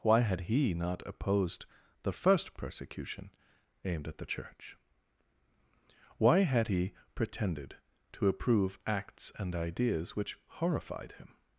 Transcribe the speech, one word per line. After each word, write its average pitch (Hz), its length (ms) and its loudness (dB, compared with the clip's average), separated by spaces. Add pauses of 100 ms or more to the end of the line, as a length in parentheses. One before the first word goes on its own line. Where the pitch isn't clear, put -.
Why 113 200 6
had 98 200 2
he 110 320 2
not 87 340 -2
opposed 98 600 0 (360)
the 98 100 -2
first - 420 2
persecution - 760 -10 (540)
aimed 82 240 -4
at 78 100 -10
the 73 80 -10
Church? - 500 -12 (1400)
Why 131 220 6
had 131 280 2
he 92 240 2 (220)
pretended 87 640 -2 (380)
to 101 140 2
approve 98 580 2
acts - 520 -6
and 90 160 -4
ideas 85 600 -2
which - 300 -4
horrified - 680 -4
him? - 220 -20 (240)